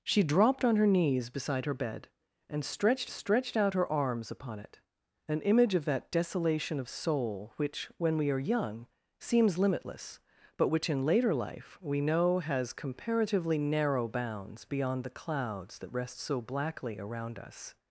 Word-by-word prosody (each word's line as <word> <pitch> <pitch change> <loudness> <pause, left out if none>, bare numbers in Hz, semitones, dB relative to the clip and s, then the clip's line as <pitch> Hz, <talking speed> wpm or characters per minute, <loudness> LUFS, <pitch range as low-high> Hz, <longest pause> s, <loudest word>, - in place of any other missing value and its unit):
She 205 - +4
dropped 215 - +4
on 230 -3 +5
her 210 0 +6
knees 145 -11 +3
beside 130 0 -3
her 145 - 0
bed, 125 -4 -6 0.4
and 150 -1 -3
stretched 250 - +1
stretched 235 +3 0
out 200 -3 +3
her 180 -3 +1
arms 130 -6 -1
upon 115 -6 -9
it, - - -17 0.5
an 155 0 -1
image 215 0 +5
of 165 -5 +1
that 135 -4 -1
desolation 165 -3 0
of 125 -3 -6
soul 115 - -3
which, 145 -1 -3
when 165 -2 +1
we 145 -2 +1
are 135 - 0
young, 135 - -2 0.3
seems 220 -7 +3
limitless, 195 -2 -1 0.4
but - - +3
which 160 +2 +1
in 135 -3 0
later 220 - +4
life - - -6
we 145 -4 -2
know 170 +5 +3
has 135 -7 -2
comparatively 185 - -1
narrow 145 -4 +1
bounds 110 -3 -6
beyond 130 +1 -2
the 130 - -8
clouds 120 - -5
that - - -12
rest 125 0 -5
so 140 -4 -2
blackly 130 -2 -5
around 115 +2 -7
us. - - -13
145 Hz, 170 wpm, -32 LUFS, 125-180 Hz, 0.5 s, her